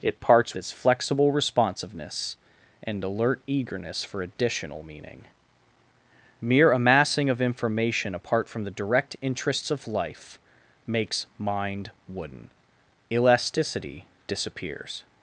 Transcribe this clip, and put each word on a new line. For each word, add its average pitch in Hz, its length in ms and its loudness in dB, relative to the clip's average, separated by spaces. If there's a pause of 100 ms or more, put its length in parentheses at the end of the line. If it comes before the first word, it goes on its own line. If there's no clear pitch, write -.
It 110 200 -2
parts 120 340 6
its - 160 -8
flexible 139 600 2
responsiveness 104 1040 -2 (480)
and 101 200 -4
alert 113 420 0
eagerness 101 640 -4
for 98 120 -4
additional 82 640 -4
meaning. - 360 -16 (1160)
Mere 131 300 6
amassing 135 580 6
of 123 120 0
information 113 760 0
apart 113 340 0
from 110 160 -6
the 98 60 -4
direct 107 500 -2
interests 131 500 -4
of 139 180 -4
life 92 500 -6 (480)
makes 113 400 -2 (120)
mind 101 520 -4 (160)
wooden; 78 420 -10 (600)
elasticity 120 920 2 (220)
disappears. - 760 -8 (180)